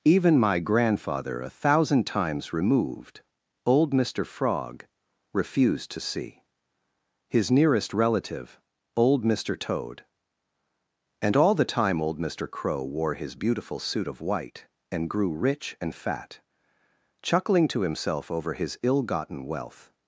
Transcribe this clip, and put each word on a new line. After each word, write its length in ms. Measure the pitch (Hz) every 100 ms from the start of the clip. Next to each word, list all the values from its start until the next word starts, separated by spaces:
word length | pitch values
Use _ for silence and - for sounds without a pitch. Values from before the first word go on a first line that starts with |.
Even 360 | 151 185 175 151
my 180 | 107 90
grandfather 840 | 85 110 117 101 - 71 65 62
a 60 | 65
thousand 580 | _ 147 151 156 139 -
times 440 | 107 85 73 -
removed, 720 | 80 98 131 73 60 - - _ _ _ _ -
old 260 | 135 156
Mister 320 | 135 120 -
Frog, 600 | 87 - 127 85 60 62 - _ _ _ _
refused 600 | 101 87 - 123 71 -
to 80 | 80
see 420 | - - 58 _ _ _ _ _ _ _ _ _ _
his 220 | 120 101
nearest 420 | 127 160 117 -
relative, 680 | 101 113 107 - 73 62 - _ _ _ -
old 260 | 120 139
Mister 320 | 110 104 -
Toad. 480 | 92 - 87 58 60 _ _ _ _ _ _ _ _ _ _ _ _
And 160 | 107 120
all 160 | 175
the 120 | 180
time 360 | 135 - 104 85
old 180 | 78 78
Mister 280 | 80 - 92
Crow 360 | - 98 73
wore 300 | 67 73 80
his 220 | 73 71
beautiful 480 | 67 110 110 - 71
suit 260 | - 113 80
of 140 | 65
white 460 | 82 101 64 - - _ _
and 200 | 85 82
grew 240 | 104 95
rich 420 | 78 120 143 - -
and 120 | 82
fat, 460 | - 107 67 - - _ _ _ _ _ _ _ _
chuckling 460 | - 180 - 185 160
to 140 | 123
himself 500 | 90 78 - 76 -
over 220 | 82 78
his 260 | 73 78 -
ill 200 | 123 139
gotten 400 | 117 85 76 76 65
wealth. 440 | 78 60 - - _